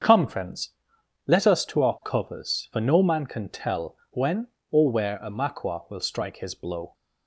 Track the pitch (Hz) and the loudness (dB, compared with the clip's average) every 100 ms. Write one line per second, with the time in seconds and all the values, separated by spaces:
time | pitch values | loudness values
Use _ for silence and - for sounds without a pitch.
0 | - 220 131 101 92 - - _ _ _ | 8 6 6 -4 -8 -10 -12 _ _ _
1 | _ _ - 180 208 180 - 156 131 - | _ _ 2 4 4 2 0 0 0 0
2 | - 117 - 87 - - - 113 117 165 | -4 -4 -4 -10 -8 -8 -6 -4 2 4
3 | 185 160 143 117 101 - 147 143 82 _ | 4 0 -4 -8 -10 -6 -4 -4 -4 _
4 | _ 127 135 196 240 _ _ 151 151 113 | _ -2 0 -2 -6 _ _ 2 4 2
5 | 101 101 107 104 139 - 95 85 - 98 | 0 -4 -8 -6 -6 -4 -6 -6 -8 -8
6 | - - 98 - 95 - 87 87 85 _ | -6 -4 -6 -8 -12 -8 -6 -6 -8 _
7 | _ _ | _ _